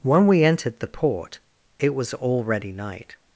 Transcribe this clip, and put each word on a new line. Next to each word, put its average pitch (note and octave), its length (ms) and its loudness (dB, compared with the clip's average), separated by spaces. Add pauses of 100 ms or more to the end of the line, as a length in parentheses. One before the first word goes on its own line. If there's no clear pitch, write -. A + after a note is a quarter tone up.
When D#3 220 4
we F#3 180 6
entered D#3 360 0
the - 80 -6
port, G2+ 520 -4 (400)
it C#3+ 140 0
was C3+ 220 -4
already A2 560 -2
night. G2 460 -12 (180)